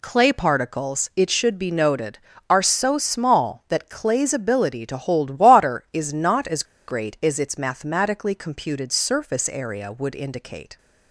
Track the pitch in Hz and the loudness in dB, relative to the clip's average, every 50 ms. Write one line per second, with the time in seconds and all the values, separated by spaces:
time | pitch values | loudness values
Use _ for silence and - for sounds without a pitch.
0 | - - - 240 240 277 269 - 185 165 143 131 123 - - 127 139 135 139 - | -16 -2 2 4 4 4 4 2 2 2 2 2 0 -4 -4 -6 -6 -4 -4 -4
1 | - - _ 190 185 - - - - 233 208 180 190 180 170 165 156 151 139 123 | -6 -4 _ 0 0 2 0 0 0 0 -2 -2 -6 -4 0 2 2 2 2 0
2 | 113 104 - - _ - - - _ _ 185 190 190 - - - - 262 285 294 | -4 -10 -12 -16 _ -20 -20 -20 _ _ 2 4 4 2 0 2 0 0 0 0
3 | - - - 233 240 254 240 165 123 107 - - _ _ 165 - - _ - - | -2 -2 -2 0 2 4 4 4 2 -2 -6 -12 _ _ -4 -4 -4 _ -14 -4
4 | - 220 226 262 285 262 302 262 196 196 254 262 208 143 123 117 113 - 135 135 | -2 0 2 2 0 0 -2 -2 0 0 2 2 2 0 -2 -6 -10 -8 -10 -6
5 | - - 180 160 147 131 139 135 190 240 262 220 151 135 120 - _ _ - 160 | -2 0 2 2 0 -2 0 6 8 10 10 10 8 4 -4 -4 _ _ -6 -6
6 | 156 147 143 151 165 175 214 269 277 - 160 147 - _ _ _ _ - 131 117 | -4 -4 -4 0 0 0 0 0 -2 -4 -6 -6 -6 _ _ _ _ -6 -6 -6
7 | 110 107 - _ - 160 139 147 143 - - - 139 131 131 - - 147 160 175 | -6 -6 -6 _ -2 -2 0 0 -4 -4 -4 -6 -6 -6 -6 -6 -8 -4 -2 0
8 | 202 208 208 - - 202 196 _ - 165 147 - - 160 147 139 135 127 - - | 0 0 -2 -4 -4 -6 -6 _ -8 -10 -10 -8 -6 -6 -6 -6 -4 -4 -4 -4
9 | - - 247 294 294 _ 139 123 - - - 135 131 113 101 101 101 101 110 123 | -2 -2 -2 -4 -2 _ -4 -4 -4 -4 -6 -6 -8 -8 -8 -8 -10 -12 -8 -6
10 | 139 139 135 - 139 135 127 120 - - - 80 - - - _ _ _ _ _ | -6 -6 -6 -6 -10 -8 -8 -10 -12 -12 -14 -14 -14 -16 -20 _ _ _ _ _
11 | _ _ | _ _